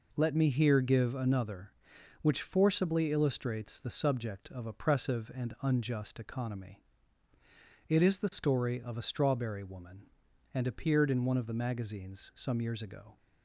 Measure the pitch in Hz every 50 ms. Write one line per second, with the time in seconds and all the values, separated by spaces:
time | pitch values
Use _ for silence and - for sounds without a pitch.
0 | _ _ _ - 156 160 139 160 160 151 123 131 156 147 143 135 131 123 131 131
1 | 127 120 127 135 127 127 131 131 117 104 101 90 95 - _ _ _ _ - -
2 | - - - _ - 156 139 - - - - 190 196 202 - - 185 160 160 165
3 | 165 151 151 151 151 143 - - - 123 110 110 107 - - - - 117 - -
4 | - 147 135 120 113 113 98 - _ - - 127 110 113 107 _ - 160 147 127
5 | - - 123 117 110 - - 131 123 113 - _ - 139 131 123 110 113 120 107
6 | 104 - - - 110 - - 139 120 110 104 98 92 95 101 _ _ _ _ _
7 | _ _ _ _ _ _ _ _ _ _ _ - - - - _ _ _ 156 160
8 | 170 190 196 - - 190 - - - 147 131 123 123 120 123 123 117 120 113 117
9 | - - - - 143 139 135 120 120 110 104 101 98 92 95 92 87 87 90 98
10 | - _ _ _ _ _ _ _ _ _ - 135 123 123 117 - - 160 151 151
11 | 147 139 131 123 123 127 131 127 117 110 113 117 120 123 127 117 117 101 107 98
12 | 92 92 95 - - - _ - - 143 120 117 117 117 117 104 113 92 - 98
13 | 104 110 - _ _ _ _ _